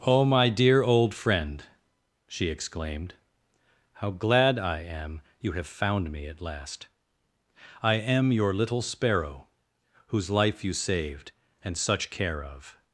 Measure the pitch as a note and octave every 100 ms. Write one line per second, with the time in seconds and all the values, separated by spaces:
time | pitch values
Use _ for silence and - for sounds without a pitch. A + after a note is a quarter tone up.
0 | - C3 C#3 C3 B2 G#2+ B2+ C3 A#2+ A#2
1 | A#2 - A#2 F#2 D2+ D2 - _ _ _
2 | _ _ _ - F2 D2+ - E2+ D#2 D2+
3 | F2+ - _ _ _ _ _ _ _ -
4 | G#2 F2+ A2 B2 C3 B2 F#2 D#2+ E2+ D#2+
5 | D#2 D#2 _ _ G#2+ F2 E2 - G2+ G2+
6 | E2 D2+ D2 D#2+ E2+ D2+ D2 - - _
7 | _ _ _ _ _ _ - - A2+ A2
8 | A2+ C3 C3 A2+ G2+ G2 A2+ A#2+ - -
9 | B2 G2 D2+ C#2 - _ _ _ _ _
10 | _ A2 F2+ G#2 G#2+ - F#2+ F2 - F2+
11 | D2+ C#2+ - _ _ _ G2 E2+ - G2
12 | - - F#2 D#2 C#2+ C2+ - - _